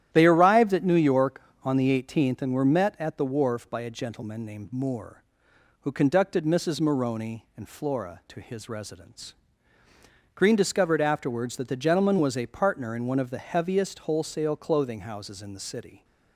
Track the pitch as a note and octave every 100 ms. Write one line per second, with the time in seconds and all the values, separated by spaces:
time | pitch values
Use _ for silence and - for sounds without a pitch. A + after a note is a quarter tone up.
0 | _ D#3 E3 E3 F3+ A3 A3 F#3 F#3 E3+
1 | D3 C3 C3 - _ _ C3 C3+ C3 C3
2 | B2 E3 C3 B2 C3+ B2+ C3+ E3 G3+ -
3 | D#3+ - C#3 C#3 C3+ A#2+ - A#2 A#2+ A#2
4 | B2 A2 G#2+ A2 G#2+ G#2 G#2 B2+ C3+ A#2+
5 | F2+ - _ _ _ _ _ _ C#3+ -
6 | C#3+ F3+ F#3+ F#3 D#3 E3+ - D3 D#3 C#3
7 | A#2+ A2+ A2 A2+ _ - G#2 - D3 C3
8 | F2+ F2+ _ - - A#2 - G#2+ G#2 F2+
9 | F2+ - - _ _ _ _ _ _ _
10 | - _ _ - F#3+ A3 F#3 - F3 D#3
11 | D3+ D3+ C#3 A#2 A#2+ - B2+ C3 D3+ F3+
12 | G3 G3 C#3+ B2 A#2+ - G3 E3+ A#2 A#2
13 | A#2+ C3+ B2 A#2+ - F3 E3+ F#3+ F#3+ -
14 | - D#3 D#3 - D3+ D3+ - D3+ C3 A2
15 | G2+ G#2 G2+ G2 G2+ G2 - B2+ G2+ G2
16 | _ _ _